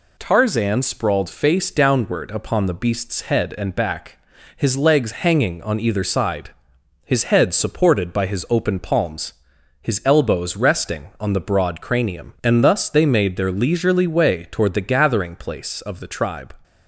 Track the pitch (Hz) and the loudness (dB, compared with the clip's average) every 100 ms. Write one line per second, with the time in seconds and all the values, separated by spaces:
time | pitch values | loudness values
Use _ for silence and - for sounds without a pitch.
0 | _ _ - 208 254 135 101 110 131 - | _ _ 2 2 4 2 2 0 -2 -2
1 | 107 98 92 - 151 185 - - 139 135 | 2 2 0 0 0 0 -2 2 4 2
2 | 107 85 76 104 - 110 98 90 120 117 | 0 -6 -6 -8 -2 0 0 0 -2 -2
3 | - - - 139 87 - 101 90 104 82 | -6 -12 -2 -2 -2 -4 -4 -2 -4 -4
4 | - - _ _ - - 139 131 156 151 | -10 -20 _ _ -20 -2 -2 2 2 2
5 | 113 - 175 165 101 85 110 107 113 98 | 0 -2 2 2 0 -2 -4 0 0 0
6 | 95 135 101 82 - _ _ _ _ _ | -2 -2 -2 -4 -12 _ _ _ _ _
7 | _ 123 - 196 107 - 98 - 180 117 | _ -2 2 2 2 0 -4 2 2 4
8 | 87 101 95 98 - 117 113 95 - 127 | 0 -2 -2 -4 0 0 0 -4 -2 -2
9 | 85 78 - _ _ _ _ _ - 95 | -2 -8 -12 _ _ _ _ _ -6 -2
10 | 135 151 113 90 87 98 131 160 - 78 | 2 4 4 0 -2 0 0 0 -4 -8
11 | 73 - 107 98 85 98 90 82 - 123 | -10 -6 -2 -2 0 0 0 -4 -4 -2
12 | 113 87 - - 117 120 135 208 - 147 | -2 -6 -14 -4 2 4 4 2 0 2
13 | 156 117 98 90 95 92 127 170 180 180 | 4 4 2 0 -2 0 0 2 2 2
14 | 175 160 151 90 87 - 104 101 95 127 | 2 2 2 0 -6 0 0 0 0 2
15 | 147 113 87 85 - 76 - - 104 90 | 2 0 -2 -8 -10 -8 -10 -10 -10 -12
16 | 92 - 107 78 65 - _ _ | -12 -4 -4 -4 -14 -20 _ _